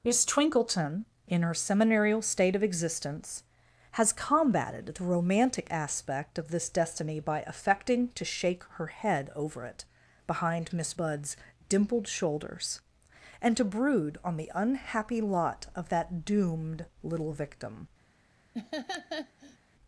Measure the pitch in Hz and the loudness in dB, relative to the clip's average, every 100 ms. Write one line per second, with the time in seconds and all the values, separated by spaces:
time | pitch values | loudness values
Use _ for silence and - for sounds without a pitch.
0 | 240 240 - - 302 247 226 185 151 175 | 2 2 4 4 4 4 2 0 0 -4
1 | 226 _ - 175 170 165 - 214 220 220 | -8 _ -2 0 2 0 2 4 6 6
2 | 208 220 220 - 185 190 208 175 165 - | 4 2 0 2 4 4 0 0 -2 -2
3 | 143 147 - - _ _ _ _ _ - | -6 -8 -10 -14 _ _ _ _ _ 2
4 | 220 - - 302 302 175 120 - - 156 | 2 2 2 4 6 2 0 -6 -10 -4
5 | 180 175 175 202 254 - - 165 147 - | 0 2 4 4 4 2 -4 -4 -4 -6
6 | - 139 156 - 151 170 - 190 160 - | -4 -6 -4 -8 -4 -4 0 0 0 -2
7 | 156 156 151 151 - - - 196 - 247 | -6 -4 -4 -4 -4 -4 2 2 2 2
8 | 247 - 185 - 180 180 - - 160 - | 0 -2 -6 0 0 0 -8 -8 -8 -2
9 | 220 156 135 151 156 127 117 - - _ | 0 0 0 -4 -6 -6 -12 -12 -20 _
10 | _ _ - 160 170 170 165 170 156 - | _ _ -6 -2 0 -2 -2 -4 -4 -2
11 | 160 147 147 - - _ - 196 208 240 | -2 -2 -6 -12 -18 _ 2 2 4 0
12 | 208 - 175 151 - - - - _ _ | -2 -2 -2 -2 -6 -8 -8 -8 _ _
13 | _ - - - 240 226 214 208 277 247 | _ -20 -20 0 2 4 2 2 2 2
14 | 151 156 180 160 160 175 220 269 - 226 | 0 -4 -6 -6 -4 -2 0 -2 -2 -4
15 | 214 233 214 185 156 - - - 165 170 | -2 -2 0 2 0 -2 -10 -10 -2 -2
16 | 165 175 156 208 180 160 160 156 165 _ | -2 -6 0 2 2 0 -4 -8 -12 _
17 | 156 165 156 151 143 - 107 110 - _ | -4 -2 -4 -4 -8 -8 -12 -10 -16 _
18 | _ _ _ _ _ 233 - 311 247 349 | _ _ _ _ _ -12 -8 -10 -6 -8
19 | - 320 - _ 277 - _ _ | -6 -10 -10 _ -20 -20 _ _